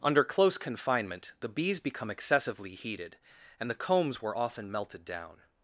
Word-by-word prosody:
Under 145 0 +7
close 190 +5 +5
confinement, 115 -8 -1
the 120 - -4
bees 175 - 0
become 130 -6 -5
excessively 105 -4 +2
heated, 105 +2 -8 0.4
and 115 - -3
the 115 - -1
combs 175 -7 +2
were 110 -1 -3
often 115 -4 -3
melted 100 -4 -5
down. 85 -1 -9
120 Hz, 160 wpm, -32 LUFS, 105-145 Hz, 0.4 s, Under